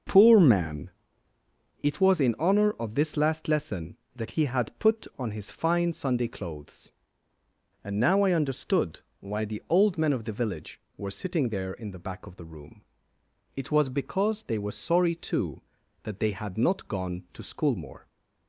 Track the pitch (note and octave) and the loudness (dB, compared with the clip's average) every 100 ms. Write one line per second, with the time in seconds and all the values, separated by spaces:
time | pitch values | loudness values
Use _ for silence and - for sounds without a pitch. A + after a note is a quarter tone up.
0 | - F#3+ A3+ A3 D#3+ G2 D#2+ D2+ F#2+ _ | 6 8 10 10 8 6 2 -6 -10 _
1 | _ _ _ _ _ _ _ _ D3 - | _ _ _ _ _ _ _ _ -4 2
2 | F#3+ F3 B2+ A2 E3+ G3+ G#3+ - A2+ A#2 | 2 4 2 2 2 2 2 0 -4 0
3 | D#3 D3 D3+ D#3+ - D3+ - F#2 E2 - | 0 2 0 0 0 0 0 -6 -6 -12
4 | _ - A2+ - C#3+ B2+ A2+ _ G#3+ A3+ | _ -8 -4 0 0 0 -2 _ 0 0
5 | - - A#2+ G#2+ - - E3 F3 F3 D#3+ | -12 -6 -4 -4 -8 -4 0 2 0 -2
6 | C3+ B2 A#2+ - F2+ D2+ D2 - - _ | -2 0 -2 -4 -8 -8 -12 -14 -14 _
7 | _ _ _ _ _ _ _ _ G2+ G2+ | _ _ _ _ _ _ _ _ -4 0
8 | C3 G3 G3 E3+ C#3 B2 - F#3+ E2+ - | 2 2 2 2 0 -2 0 0 0 -6
9 | _ _ G2 G#2 G#2+ G#2+ _ F3 G#3 D#3+ | _ _ -6 -4 -4 -6 _ 2 2 2
10 | D#3 C3 A2+ A2 A2+ E2 - - _ - | 0 0 -4 -2 -2 -2 -10 -18 _ -8
11 | G2 - F3 E3+ B2 A2 F#2+ - G#2+ F2+ | -6 -4 -4 -2 -2 -2 -4 -6 -8 -8
12 | G2 F#2 - F2+ E2 D#2 D2 - _ _ | -8 -8 -10 -12 -12 -12 -14 -18 _ _
13 | _ _ _ _ _ - C3 D3+ C3+ C3+ | _ _ _ _ _ -10 0 0 2 -2
14 | C3+ F#3 G#3 G#3+ - A2 G2+ - - E3+ | -4 -2 0 -2 -4 -2 -2 -4 0 2
15 | F3 E3 - D#3 F2 C2+ _ _ _ _ | 2 -2 -2 -2 -2 -6 _ _ _ _
16 | - G2+ G#2+ G2 G#2 G2 C3+ F#3+ - F#2+ | -10 -2 -2 -2 -6 0 0 0 -4 -4
17 | F#2 F2+ - - G#2+ - D3+ G#2+ C#2 - | -2 -4 -8 -10 -10 -2 0 0 -6 -12
18 | _ _ _ _ | _ _ _ _